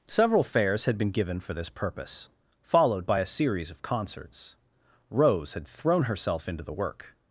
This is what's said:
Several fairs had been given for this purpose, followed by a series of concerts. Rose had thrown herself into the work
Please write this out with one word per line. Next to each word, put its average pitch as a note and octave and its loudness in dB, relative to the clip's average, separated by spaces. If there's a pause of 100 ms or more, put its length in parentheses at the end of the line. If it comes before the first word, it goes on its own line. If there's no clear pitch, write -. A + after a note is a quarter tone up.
Several A3+ 4
fairs G#2+ 2
had A2+ 2
been G#2 2
given F2+ -2
for F#2 -8
this E2+ -6
purpose, - -6 (340)
followed A#2 2
by G2 2
a F#2+ 0
series F#2 -2
of - -16
concerts. - -6 (560)
Rose G#2 2
had E2 -8
thrown E3 0
herself F#2+ -2
into E2+ -6
the D#2 -10
work - -6 (140)